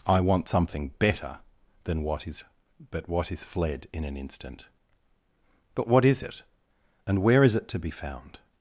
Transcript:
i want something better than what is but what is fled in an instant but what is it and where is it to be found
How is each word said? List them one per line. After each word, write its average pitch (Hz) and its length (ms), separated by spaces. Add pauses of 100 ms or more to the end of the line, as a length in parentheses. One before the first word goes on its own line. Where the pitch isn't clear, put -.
i 95 140
want 90 300
something 78 520
better 104 400 (440)
than 80 200
what 76 240
is - 180 (460)
but 82 180
what 87 240
is 82 100
fled 78 500
in 80 120
an 69 120
instant 67 520 (1040)
but 117 140
what 127 160
is 135 180
it - 200 (640)
and 98 160
where 123 200
is 113 120
it - 140
to 92 100
be 82 100
found 71 500 (220)